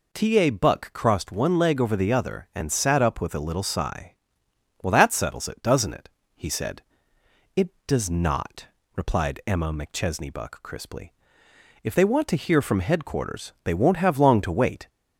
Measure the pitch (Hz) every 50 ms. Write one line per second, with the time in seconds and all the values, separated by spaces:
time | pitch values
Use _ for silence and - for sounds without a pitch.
0 | _ _ _ - 208 220 226 214 175 147 113 92 - 147 - - - - _ -
1 | - 120 104 92 - - - 95 127 165 180 165 170 165 151 131 123 107 110 95
2 | 95 98 123 - 82 - 52 - - _ _ 87 80 76 - - - 135 143 143
3 | 123 113 - - 92 82 - 78 73 82 80 92 98 - - 90 76 - - -
4 | - - _ _ _ _ _ _ _ _ _ _ _ _ _ _ - 95 95 135
5 | 202 233 - - 98 76 - - - - - _ - 113 131 139 107 92 - -
6 | _ - _ _ _ _ _ _ - 85 - - - 52 50 - _ _ _ _
7 | _ _ _ _ _ _ _ _ _ _ _ 190 196 180 _ _ _ - 143 123
8 | 101 87 85 85 85 80 69 - - - _ - - _ _ _ _ _ _ -
9 | 90 - - 90 78 71 69 - - - 98 85 80 80 78 76 73 _ - -
10 | - 87 78 - 82 71 - 67 57 - - - - - - 64 - - - -
11 | - 87 _ _ _ _ _ _ _ _ _ - _ _ _ _ _ 110 - -
12 | 185 202 240 294 302 - 185 143 - - 170 147 - - 104 95 87 - 170 170
13 | - - - 76 62 50 - - - - _ _ _ 95 85 87 113 165 190 160
14 | 185 185 147 131 143 139 123 104 92 98 82 95 127 82 - - - _ _ _
15 | _ _ _